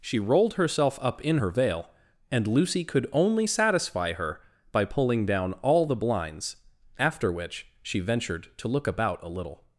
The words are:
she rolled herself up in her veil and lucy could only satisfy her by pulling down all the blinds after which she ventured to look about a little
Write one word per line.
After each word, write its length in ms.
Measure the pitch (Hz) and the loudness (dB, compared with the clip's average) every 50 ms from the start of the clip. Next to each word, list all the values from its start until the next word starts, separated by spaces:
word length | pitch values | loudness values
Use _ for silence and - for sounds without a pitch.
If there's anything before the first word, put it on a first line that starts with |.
she 180 | - - - 110 | -6 -2 -2 -2
rolled 360 | 101 101 135 180 220 226 - | 2 4 4 4 4 2 2
herself 420 | - 175 156 - - 147 135 - - | 0 0 0 2 2 2 2 2 0
up 200 | 131 123 - - | -4 -4 -4 -2
in 160 | - 151 160 | -2 0 2
her 160 | 151 113 90 | 2 2 2
veil 400 | 87 120 131 113 85 82 - - _ _ _ _ _ _ _ _ | 2 2 2 2 0 -2 -6 -12 _ _ _ _ _ _ _ _
and 160 | 135 120 104 | -2 0 2
lucy 380 | 107 110 139 - - - 180 165 | 4 4 2 2 2 0 -4 -4
could 240 | - - 139 123 - | 0 0 0 0 2
only 340 | - 147 175 214 220 220 220 | 2 2 2 4 2 2 0
satisfy 680 | 214 - - 220 220 190 170 - - - 92 87 85 | 0 2 2 2 2 2 2 0 -2 -4 -2 -2 -2
her 300 | 82 - 85 78 78 - - - _ _ _ - | -2 -4 -4 -6 -6 -8 -16 -20 _ _ _ -2
by 140 | - 110 101 | 0 0 0
pulling 400 | - - 139 135 123 120 113 104 | 2 0 0 2 2 2 2 2
down 300 | 98 101 95 92 92 95 | 2 0 0 0 -2 -4
all 320 | - - 131 151 170 165 | -2 2 2 4 4 4
the 100 | 151 131 | 2 0
blinds 640 | 107 104 120 117 92 82 78 76 80 - - - - _ - _ _ _ - - - | 0 0 0 0 0 -2 -6 -8 -10 -10 -12 -12 -14 _ -20 _ _ _ -20 -4 -2
after 320 | 127 156 156 - - 95 | -2 -2 0 0 -2 -2
which 360 | 85 87 85 82 - - - - _ _ | 0 -2 -6 -8 -10 -12 -14 -16 _ _
she 200 | _ - - 104 | _ -4 -4 -2
ventured 480 | 90 101 117 123 - - 87 82 - - _ | 0 0 -2 -2 -2 -4 -6 -8 -8 -14 _
to 120 | - - 113 | -8 -4 -2
look 200 | 123 143 143 - | -2 0 -2 -2
about 340 | 87 - 113 104 90 - - | -2 0 -2 -2 -2 -6 -8
a 60 | 85 | -10
little 360 | 85 92 87 76 71 - _ _ _ | -8 -8 -8 -8 -12 -14 _ _ _